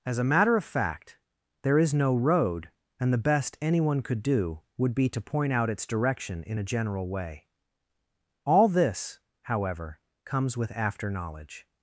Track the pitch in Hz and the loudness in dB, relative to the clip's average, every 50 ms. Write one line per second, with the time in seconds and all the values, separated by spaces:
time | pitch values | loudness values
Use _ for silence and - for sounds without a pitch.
0 | _ 127 120 120 123 131 143 170 208 226 233 214 165 - - 139 107 85 80 - | _ -4 -2 0 0 2 4 4 4 4 4 2 0 -2 -2 -2 -2 -2 -4 -8
1 | - - - _ _ _ _ _ _ _ _ _ - 135 143 151 165 151 143 147 | -14 -20 -20 _ _ _ _ _ _ _ _ _ 0 2 4 4 4 4 2 2
2 | 143 135 127 120 120 143 175 175 127 92 85 85 85 - _ _ _ _ _ _ | 2 2 2 2 2 2 2 2 2 0 -2 -4 -8 -12 _ _ _ _ _ _
3 | 127 127 127 120 107 151 147 143 135 - - _ 151 160 170 170 160 151 143 139 | 0 0 2 2 2 2 2 2 0 -4 -8 _ -2 0 2 2 2 2 0 -2
4 | 123 - 127 110 104 139 139 113 92 82 80 78 _ _ _ - 127 127 117 135 | -2 -2 -4 -2 0 0 2 2 0 -2 -4 -8 _ _ _ -2 -2 0 2 2
5 | 131 123 - 113 - - - 147 147 143 131 120 117 110 107 - - - 117 110 | 0 0 0 -4 -8 -4 -4 -2 -2 0 0 0 0 0 -2 -6 -6 -4 -2 0
6 | 117 131 131 - - - 92 82 80 - 110 107 101 95 120 117 113 107 101 95 | 2 0 0 -2 -6 -8 -8 -8 -6 -6 -6 -6 -4 -4 -2 -2 -2 -2 -4 -4
7 | 92 90 95 95 90 82 78 73 _ _ _ _ _ _ _ _ _ _ _ _ | -4 -4 -4 -6 -6 -8 -10 -14 _ _ _ _ _ _ _ _ _ _ _ _
8 | _ _ _ _ _ _ _ _ _ 139 156 185 226 214 175 180 165 120 95 - | _ _ _ _ _ _ _ _ _ 4 6 6 6 6 6 4 4 2 2 -4
9 | - - - _ _ _ _ _ _ - 120 107 98 92 90 82 82 78 78 _ | -10 -12 -14 _ _ _ _ _ _ -2 -2 0 0 -2 -2 -4 -8 -10 -10 _
10 | _ _ _ _ _ - - 135 135 131 120 120 113 110 90 107 110 104 - - | _ _ _ _ _ -4 -2 -2 -2 -2 -2 -2 -4 -4 -4 -2 -2 -2 -2 -4
11 | - 101 98 92 87 82 78 78 78 - - - - _ _ _ | -6 -4 -4 -4 -6 -6 -8 -12 -14 -16 -18 -20 -20 _ _ _